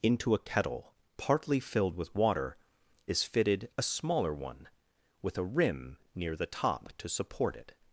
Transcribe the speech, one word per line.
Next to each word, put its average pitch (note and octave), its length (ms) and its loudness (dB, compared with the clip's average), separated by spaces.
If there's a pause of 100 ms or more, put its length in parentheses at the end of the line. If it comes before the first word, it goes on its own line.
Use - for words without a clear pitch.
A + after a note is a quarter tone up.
Into A#2 300 4
a G2+ 60 4
kettle - 540 -2 (240)
partly C#3+ 420 2
filled G2 360 0
with E2+ 220 -6
water F#2 420 2 (500)
is - 180 0
fitted G#2 520 2
a C3 60 -2
smaller D3 500 0
one C#2 360 -8 (520)
with F#2 160 -2
a F#2+ 60 0
rim F#2 540 0 (180)
near E2 220 -2
the D2+ 100 -2
top - 520 -2
to G#2+ 100 -10
support - 480 -2
it. - 160 -18 (200)